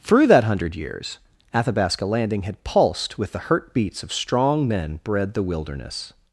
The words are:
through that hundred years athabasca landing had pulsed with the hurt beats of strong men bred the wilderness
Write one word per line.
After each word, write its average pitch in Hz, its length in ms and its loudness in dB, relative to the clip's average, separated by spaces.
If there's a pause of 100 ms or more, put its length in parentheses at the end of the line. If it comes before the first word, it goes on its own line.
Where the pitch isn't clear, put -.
through 269 260 6
that 165 160 8
hundred 87 320 -2
years 69 440 -10 (340)
athabasca 104 520 0
landing 107 380 -2
had - 200 -10
pulsed - 560 0
with 104 140 -4
the - 60 -8
hurt - 360 -4
beats 107 300 -2
of - 100 -12
strong 139 540 0
men 80 360 -2
bred 101 320 -2
the 107 80 -2
wilderness 73 720 -6 (200)